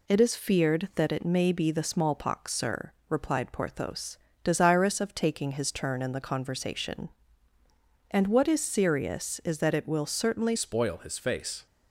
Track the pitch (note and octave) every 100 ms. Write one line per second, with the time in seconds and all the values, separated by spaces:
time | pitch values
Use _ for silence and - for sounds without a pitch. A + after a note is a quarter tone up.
0 | _ G3+ A#3 - - F#3 D#3+ D#3+ F#3+ -
1 | D#3 D3+ E3+ F3+ F3+ F3 D#3+ D#3+ D#3 -
2 | D#3 C#3+ - - - - A#2+ - - _
3 | _ D3+ - C3+ B2 - - - - -
4 | - - _ _ - E3+ F3 F3+ G3 -
5 | G3+ - D#3+ - C#3 C#3 C#3 - C#3 B2+
6 | C3 C3 - C3+ C3 C3 - - - -
7 | - _ _ _ _ _ _ _ _ _
8 | _ G3+ G3 A#3 C#4+ D#4 - - F#3 C#3+
9 | F2 F2 - - - D#3 D#3 D#3 D3+ D#3
10 | D3 - A3+ - A3+ A3+ - A2+ A2+ -
11 | - - B2+ E2+ - - - _ _